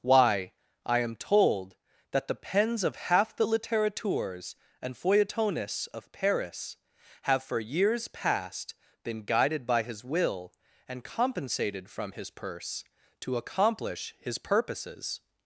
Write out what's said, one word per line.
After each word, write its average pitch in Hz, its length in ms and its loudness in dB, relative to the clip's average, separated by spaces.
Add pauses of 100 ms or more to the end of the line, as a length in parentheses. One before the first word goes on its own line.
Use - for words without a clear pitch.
Why, 120 520 6 (320)
I 120 140 2
am 117 160 -2
told 110 600 2 (360)
that 135 160 -2
the 127 80 0
pens 214 480 -2
of 156 120 0
half 190 400 2
the 226 120 2
littérateurs 208 1080 -2 (260)
and 127 140 -6
feuilletonists 202 920 0
of - 240 -12
Paris 147 640 -4 (460)
have 135 200 2
for 120 160 -2
years 185 480 0
past - 680 -4 (300)
been 110 200 -6
guided 123 420 2
by 120 180 2
his 110 200 -10
will 123 500 -2 (340)
and 123 160 -8
compensated 123 880 -2
from 101 240 -6
his 104 160 -10
purse - 540 -10 (380)
to 123 160 -2
accomplish 123 840 -2
his - 180 -6
purposes. - 840 -2 (240)